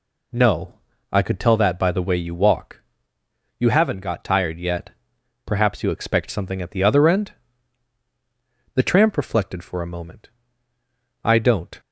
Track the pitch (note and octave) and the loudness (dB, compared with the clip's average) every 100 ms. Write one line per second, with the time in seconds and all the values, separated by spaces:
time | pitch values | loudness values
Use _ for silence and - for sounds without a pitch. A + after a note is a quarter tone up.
0 | _ _ _ A#2+ B2 E2 F#2 _ _ _ | _ _ _ 2 2 2 -8 _ _ _
1 | _ G2+ F#2+ G2+ A#2+ A2 G2+ F2 F2+ F#2 | _ -2 -2 -2 0 2 2 0 -2 -2
2 | F2+ F2+ E2+ E2+ G#2 F#2 - - _ _ | -2 -4 -4 0 2 2 -6 -20 _ _
3 | _ _ _ _ _ _ A#2+ C3+ E3 G2 | _ _ _ _ _ _ 0 2 0 -4
4 | F#2+ F2 - G2 F2 E2 F2 F2 - _ | -8 -8 -2 0 0 -4 -4 -4 -6 _
5 | _ _ _ _ - G#2 G#2 - G2+ D#2 | _ _ _ _ -6 0 0 0 -4 -4
6 | - F#2+ - - F#2+ F#2+ F2 F#2+ G2 C3+ | -2 -4 -2 -8 -6 -6 -6 0 2 4
7 | D#3 F#3+ G#3 _ _ _ _ _ _ _ | 2 2 -4 _ _ _ _ _ _ _
8 | _ _ _ _ _ _ _ - - F#3 | _ _ _ _ _ _ _ -2 2 4
9 | G#3+ - - A2+ F#2+ F2+ - F2+ E2+ F2 | 4 0 -2 -2 -2 -10 -8 -6 -6 -8
10 | E2 - - _ _ _ _ _ _ _ | -10 -16 -20 _ _ _ _ _ _ _
11 | _ _ A2 A2+ A#2 G2+ F2 - _ | _ _ 0 2 4 0 -4 -18 _